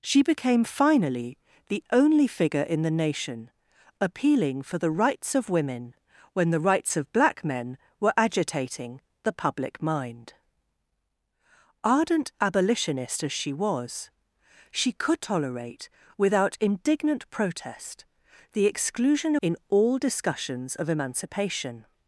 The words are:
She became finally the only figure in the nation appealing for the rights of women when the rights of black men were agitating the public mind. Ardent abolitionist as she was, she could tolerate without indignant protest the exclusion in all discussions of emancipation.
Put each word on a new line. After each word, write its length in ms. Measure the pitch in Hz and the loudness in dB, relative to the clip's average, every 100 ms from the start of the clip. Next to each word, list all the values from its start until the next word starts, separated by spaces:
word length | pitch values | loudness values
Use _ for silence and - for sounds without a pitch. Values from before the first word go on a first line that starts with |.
She 220 | - 277 | 4 4
became 400 | 277 311 254 240 | 4 2 2 2
finally 720 | 226 - 285 302 156 123 120 - _ _ _ | 2 2 4 4 2 -4 -8 -12 _ _ _
the 160 | 202 _ | -8 _
only 360 | 247 294 311 269 | 4 6 6 4
figure 360 | - 165 143 | 2 0 0
in 180 | 147 156 | 0 0
the 100 | 160 | 0
nation 600 | 160 156 143 - 117 113 _ _ _ _ _ | 0 0 -2 -8 -10 -14 _ _ _ _ _
appealing 640 | 190 - 285 285 147 131 | -6 0 2 4 2 -2
for 160 | 139 170 | -6 -2
the 120 | 165 | -2
rights 440 | 156 190 - - | 2 0 0 -2
of 140 | 277 226 | -2 0
women 440 | 175 143 123 120 _ _ _ - | 0 0 -6 -12 _ _ _ -8
when 160 | 190 170 | 0 2
the 100 | 165 | 2
rights 380 | 175 190 - 170 | 2 2 0 -4
of 140 | 139 | -2
black 320 | 226 294 - | 2 2 2
men 320 | 156 127 120 131 _ _ | -4 -4 -6 -12 _ _
were 140 | 208 - | 0 2
agitating 840 | 226 196 170 151 131 - 123 120 _ _ | 2 0 -2 -4 -6 -8 -12 -14 _ _
the 80 | 220 | -6
public 500 | - 151 139 131 - | -2 -4 -2 -8 -4
mind. 520 | 156 156 123 117 120 _ _ _ _ _ _ _ _ _ _ _ _ _ _ _ | -2 -2 -4 -12 -20 _ _ _ _ _ _ _ _ _ _ _ _ _ _ _
Ardent 480 | 214 269 330 330 277 _ | 2 2 4 0 -2 _
abolitionist 840 | 202 190 185 240 - 135 123 - | 0 2 2 0 -2 -4 -4 -4
as 80 | 147 | -4
she 220 | - 151 | -4 -6
was, 560 | 139 208 143 120 - - _ _ _ _ _ _ | -4 -2 -2 -6 -12 -14 _ _ _ _ _ _
she 200 | - 254 | -4 -4
could 320 | - - 330 | -2 -2 -2
tolerate 680 | - 190 135 123 120 - - _ _ - | 0 -2 -2 -6 -10 -14 -20 _ _ 0
without 400 | 196 202 196 - | 2 4 2 0
indignant 720 | 208 202 294 311 302 294 - | -2 0 0 0 0 -2 -6
protest 760 | - 196 - - 110 - - _ _ _ - _ | -4 -4 -4 -12 -14 -18 -18 _ _ _ -20 _
the 120 | 214 202 | 0 0
exclusion 680 | - - - 254 294 320 294 | 0 -6 0 2 2 2 0
in 140 | 170 165 _ | 0 -2 _
all 300 | 202 226 262 | 4 4 2
discussions 800 | 269 - 175 - - 127 127 - | -2 -2 -4 -4 -6 -8 -8 -6
of 120 | 160 | -4
emancipation. 1000 | 156 131 127 143 - 202 - 131 117 107 _ | -2 -2 -6 -6 -4 -4 -4 -8 -12 -20 _